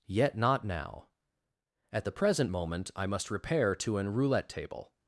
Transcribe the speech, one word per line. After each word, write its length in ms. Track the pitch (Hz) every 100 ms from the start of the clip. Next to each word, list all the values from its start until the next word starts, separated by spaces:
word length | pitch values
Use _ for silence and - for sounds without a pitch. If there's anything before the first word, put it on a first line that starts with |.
Yet 320 | - 95 143 110
not 280 | 120 135
now: 420 | 104 85 - - - _ _ _ _ _ _ _ _
at 140 | 113
the 80 | 101
present 380 | - 202 165 120
moment 420 | 90 82 85 95
I 120 | - 95
must 240 | 101 -
repair 440 | 101 - 160 107 92
to 200 | - 101
an 160 | 98
roulette 360 | 107 139 120 -
table. 440 | - 80 - - _